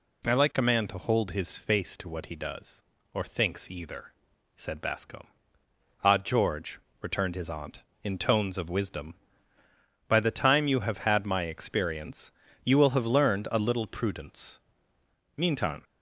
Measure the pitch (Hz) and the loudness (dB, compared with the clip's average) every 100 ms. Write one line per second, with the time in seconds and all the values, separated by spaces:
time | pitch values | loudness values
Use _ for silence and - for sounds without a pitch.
0 | _ _ 117 127 143 - 123 117 107 95 | _ _ 0 2 2 2 2 2 0 -6
1 | - 113 98 98 90 - - 104 92 - | 2 2 2 -2 -4 -6 0 2 2 -8
2 | 85 80 - 78 76 73 - - _ _ | -8 -8 -8 -8 -6 -8 -14 -20 _ _
3 | _ 101 - - 101 - - 90 80 71 | _ -6 -6 0 0 0 -8 -8 -8 -12
4 | - _ _ _ _ - - 78 78 73 | -14 _ _ _ _ -12 -10 -6 -6 -6
5 | - - - _ _ _ _ _ _ _ | -10 -16 -16 _ _ _ _ _ _ _
6 | 98 98 - 123 95 76 - - _ _ | 6 6 4 2 4 0 -8 -16 _ _
7 | 90 - 95 90 82 78 73 - _ _ | -6 -2 -2 -2 -6 -6 -10 -14 _ _
8 | 107 95 - 110 101 92 85 90 95 76 | -6 -2 2 2 2 -4 -4 -4 -4 -8
9 | 76 - _ _ _ _ _ _ _ _ | -10 -16 _ _ _ _ _ _ _ _
10 | _ 113 110 - 131 143 147 131 101 104 | _ 4 4 2 4 4 2 0 0 -2
11 | 113 104 101 95 85 82 - 110 87 78 | 2 2 2 -2 -2 -6 -4 -2 -2 -4
12 | 76 - - _ _ _ - 135 143 127 | -8 -12 -18 _ _ _ 2 6 6 4
13 | 113 135 139 101 107 113 107 120 110 - | 2 4 4 0 0 0 2 0 -2 -2
14 | 110 90 71 - - - _ _ _ _ | -2 -2 -12 -12 -12 -14 _ _ _ _
15 | _ _ _ - 175 147 85 73 _ _ | _ _ _ -2 -2 0 -2 -4 _ _